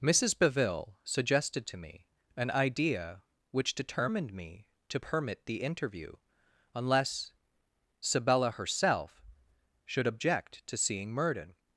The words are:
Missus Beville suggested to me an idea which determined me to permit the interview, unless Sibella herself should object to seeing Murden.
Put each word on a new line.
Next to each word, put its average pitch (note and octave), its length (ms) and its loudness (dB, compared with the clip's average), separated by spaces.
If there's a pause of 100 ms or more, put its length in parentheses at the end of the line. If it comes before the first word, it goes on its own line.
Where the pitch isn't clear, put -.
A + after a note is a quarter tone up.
Missus E3+ 300 4
Beville B2+ 720 2
suggested C3+ 640 0
to F#2+ 100 -12
me - 280 -14 (320)
an B2 120 -2
idea B2 720 0 (300)
which - 240 0
determined D#3+ 560 -2
me F2+ 360 -12 (200)
to C3+ 100 -4
permit C3+ 500 -2
the A2 180 -4
interview, A2+ 480 -6 (640)
unless C3 560 0 (680)
Sibella B2+ 520 4
herself - 720 0 (600)
should B2+ 220 -2
object A#2 600 0
to - 100 -6
seeing G2+ 340 -2
Murden. A#2 440 -2 (200)